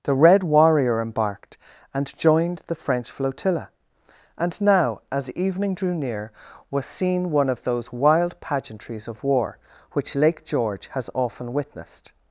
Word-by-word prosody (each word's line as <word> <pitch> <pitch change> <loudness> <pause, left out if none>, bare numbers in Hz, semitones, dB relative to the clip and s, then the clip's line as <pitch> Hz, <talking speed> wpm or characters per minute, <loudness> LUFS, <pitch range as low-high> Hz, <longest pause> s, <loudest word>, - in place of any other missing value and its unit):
The 140 - +1
red 170 +8 +8
warrior 150 -7 +5
embarked, 110 -3 -4 0.4
and 140 0 -2
joined 165 +2 +3
the 170 - -3
French 125 -6 -3
flotilla; 140 +6 -2 0.7
and 175 +3 0
now, 200 -4 +3
as 140 -1 -2
evening 190 +4 -2
drew 180 -1 -2
near, 115 -9 -5 0.4
was 140 -1 -1
seen 180 -1 +2
one 145 -3 +2
of 125 -2 -3
those 120 -1 -3
wild 155 +7 +3
pageantries 110 -5 -6
of 115 -1 -10
war 135 -4 0 0.3
which - - -1
Lake 155 +3 +2
George 105 -5 -2
has 130 -4 -5
often 125 -1 -4
witnessed. 145 +1 -7
140 Hz, 145 wpm, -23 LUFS, 125-170 Hz, 0.7 s, red